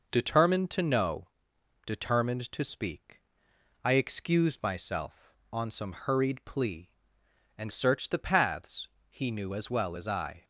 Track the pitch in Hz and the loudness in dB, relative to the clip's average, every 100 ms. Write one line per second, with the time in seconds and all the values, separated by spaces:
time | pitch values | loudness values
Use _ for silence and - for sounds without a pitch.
0 | _ 123 - 151 175 185 185 - 170 123 | _ 0 4 6 6 4 0 0 2 2
1 | 90 80 - _ _ _ _ _ - 107 | 2 -2 -10 _ _ _ _ _ -8 -8
2 | - 120 120 123 120 - 143 - 98 76 | 0 2 2 -2 -6 -4 -4 -2 -4 -6
3 | - - _ _ _ _ _ _ 120 135 | -16 -20 _ _ _ _ _ _ 2 2
4 | 127 - - 170 165 - 104 92 - 87 | 2 -6 2 4 4 2 -2 -4 -2 -4
5 | 76 _ - _ _ 113 117 - 101 85 | -4 _ -20 _ _ -6 -4 -4 -6 -6
6 | - 135 135 131 - - 117 82 90 _ | 0 2 2 -2 -6 -2 -2 -4 -14 _
7 | _ _ _ _ _ - 107 - 127 135 | _ _ _ _ _ -10 -6 2 2 2
8 | - 170 - 185 110 76 - - - _ | 0 -4 0 2 2 -4 -8 -10 -10 _
9 | _ - 127 107 98 98 - 120 92 85 | _ -6 -4 -4 -4 -6 -2 -2 -2 -4
10 | 98 98 76 82 | -4 -4 -4 -10